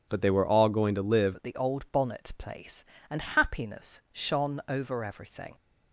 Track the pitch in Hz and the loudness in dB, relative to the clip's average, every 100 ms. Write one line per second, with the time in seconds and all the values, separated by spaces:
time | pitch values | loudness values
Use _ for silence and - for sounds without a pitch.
0 | _ 104 101 95 95 107 110 107 104 101 | _ 2 4 4 4 6 6 4 2 0
1 | 98 113 98 92 123 - 131 139 - 143 | 2 4 4 0 -10 -4 -4 -4 0 0
2 | 127 107 - - - - - - - - | 0 -4 -10 -10 -12 -12 -6 -6 -6 -20
3 | - 151 - - 208 - 113 - - - | -8 -8 0 0 0 -2 -6 -8 -8 -8
4 | _ - - 147 143 143 - 135 135 123 | _ -6 -2 0 -2 -4 -4 -6 -4 -6
5 | 107 - - - 85 - _ _ _ | -6 -10 -16 -14 -16 -16 _ _ _